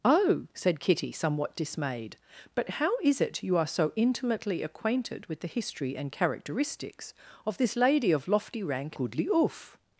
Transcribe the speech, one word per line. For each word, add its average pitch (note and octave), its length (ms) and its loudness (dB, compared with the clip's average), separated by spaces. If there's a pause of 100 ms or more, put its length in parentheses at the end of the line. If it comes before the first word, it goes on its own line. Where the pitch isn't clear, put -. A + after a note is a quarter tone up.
"Oh!" B3+ 520 4
said E3+ 240 0
Kitty, C#3+ 320 2
somewhat D3 440 -2
dismayed. C3 600 -6 (380)
"But - 260 -2
how D#4 80 2 (140)
is C#4+ 180 4
it - 220 0
you F#3 120 0
are D#3+ 120 4
so D#3 280 0
intimately A3+ 680 0
acquainted - 640 -4
with D#3+ 140 -6
the F3 60 -6
history - 480 -4
and C#3 160 -6
characteristics - 1000 -4 (320)
of - 140 -4
this B3 160 2
lady B3 360 4
of C#3+ 160 2
lofty G#3 360 0
rank C#3+ 340 -4
goodly B2+ 340 -2
oof?" - 520 0 (220)